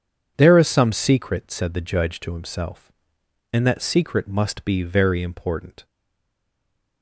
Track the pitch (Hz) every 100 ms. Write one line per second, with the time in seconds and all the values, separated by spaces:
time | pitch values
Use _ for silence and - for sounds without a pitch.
0 | _ _ _ - 151 175 156 - 120 -
1 | - 135 - 92 _ - 87 87 87 90
2 | 82 - - 85 87 - 90 - _ _
3 | _ _ _ _ _ 117 123 - - 175
4 | 165 104 92 98 104 - - 95 87 98
5 | 95 90 87 85 - 82 - - _ _
6 | _ _ _ _ _ _ _ _ _ _